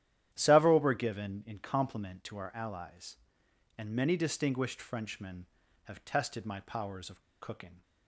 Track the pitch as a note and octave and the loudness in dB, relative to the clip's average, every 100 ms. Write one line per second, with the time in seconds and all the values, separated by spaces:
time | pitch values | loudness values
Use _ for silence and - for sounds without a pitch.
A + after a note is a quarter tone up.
0 | _ _ _ - - D3+ E3 D#3+ C#3+ B2+ | _ _ _ -2 8 10 10 8 6 2
1 | A#2 G2+ G2+ G2 G#2+ G#2 - C3+ C3 A2+ | 0 -2 -6 -8 -10 -14 -2 0 0 -4
2 | G2 F#2 - G#2 F#2+ A2+ A2+ F#2 E2+ F2 | -8 -10 -12 -10 -8 -8 -8 -8 -10 -14
3 | - - _ _ _ _ _ - G#2+ A2+ | -18 -18 _ _ _ _ _ -12 -6 0
4 | C#3 F3 D#3+ - C#3+ B2+ B2+ - - A#2 | 0 2 0 0 0 0 -2 -6 -8 -8
5 | G#2+ - F#2+ F2+ F2+ _ _ _ - G2+ | -8 -10 -12 -12 -16 _ _ _ -16 -16
6 | - C#3+ - A#2 G#2+ G2 - A#2 G2+ F#2+ | -2 -2 -2 -8 -6 -8 -6 -6 -6 -8
7 | F2 F#2+ _ _ - G#2+ F2+ F2 _ _ | -12 -16 _ _ -12 -12 -14 -18 _ _